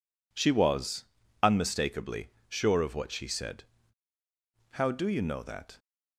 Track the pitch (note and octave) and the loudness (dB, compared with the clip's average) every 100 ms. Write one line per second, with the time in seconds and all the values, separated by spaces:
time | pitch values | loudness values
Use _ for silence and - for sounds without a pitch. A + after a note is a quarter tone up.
0 | _ _ _ - D3 B2 D#2+ C#2 B1+ - | _ _ _ 0 2 6 4 4 -4 -10
1 | _ _ _ _ G#2+ G2+ E2 - D2 D2+ | _ _ _ _ 4 4 0 0 -2 -2
2 | C2 A1+ G#1 _ _ - A2 F2+ D2+ C#2+ | -8 -10 -10 _ _ 0 2 2 0 -4
3 | - - - - A#1 - _ _ _ _ | -8 -8 -8 -8 -8 -12 _ _ _ _
4 | _ _ _ _ _ _ _ - C3 B2+ | _ _ _ _ _ _ _ -2 -2 0
5 | G3 F3+ E2+ C2+ - - - - _ _ | -2 -2 -2 -4 -8 -12 -14 -20 _ _
6 | _ | _